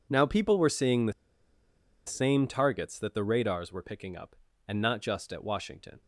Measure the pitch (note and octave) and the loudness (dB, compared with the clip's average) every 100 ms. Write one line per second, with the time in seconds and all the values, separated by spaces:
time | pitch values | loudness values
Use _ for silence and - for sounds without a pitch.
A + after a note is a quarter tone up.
0 | _ C3+ D3 G#3 G#3+ G3+ D#3 - B2+ B2 | _ 2 4 2 2 4 4 4 2 4
1 | A2+ - _ _ _ _ _ _ _ _ | 2 -2 _ _ _ _ _ _ _ _
2 | - - C3 C#3 C3+ - C#3 F#2 E2 - | -14 -2 2 2 0 2 0 0 -8 -6
3 | G#2+ A2 G2+ A#2 G#2+ F2 E2+ F#2 - G#2 | -6 -2 0 2 2 -2 -6 -10 -10 -12
4 | F#2+ F2 - - _ _ - G#2 A2+ A2+ | -10 -12 -16 -20 _ _ -6 0 0 0
5 | A#2 G2 - E2 - G2+ - D2+ - - | -2 -4 -4 -10 -4 -6 -6 -14 -16 -18